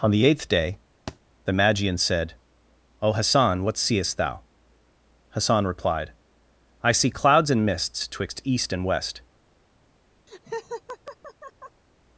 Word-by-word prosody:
On 110 - +3
the 105 +4 +4
eighth 150 +2 +3
day, 90 +5 0 0.7
the 95 - -1
Magian 100 -1 +2
said, 85 -2 0 0.7
"O 105 0 +2
Hasan, 110 -4 +3
what 110 +1 -2
seest - - 0
thou?" - - -3 0.9
Hasan 105 -3 +2
replied, 90 -1 -3 0.7
"I - - +5
see - - +4
clouds 150 +1 +4
and 110 -5 +2
mists 90 -5 -2
twixt - - -8
east 125 -6 -1
and 90 0 -4
west." 95 - -3
105 Hz, 115 wpm, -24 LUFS, 90-120 Hz, 0.9 s, I